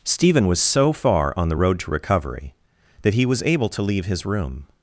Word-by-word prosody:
Stephen 165 - +3
was 90 -1 +1
so 135 - +4
far 75 - 0
on 85 -2 -1
the 80 - -2
road 90 +3 +1
to 90 - -9
recovery, 60 +3 -3 0.5
that 105 0 +1
he 125 +1 +3
was 125 -1 -1
able 155 -8 +1
to - - -6
leave 100 -2 -2
his 95 -3 -5
room. 75 -10 -6
95 Hz, 210 wpm, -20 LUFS, 85-125 Hz, 0.5 s, so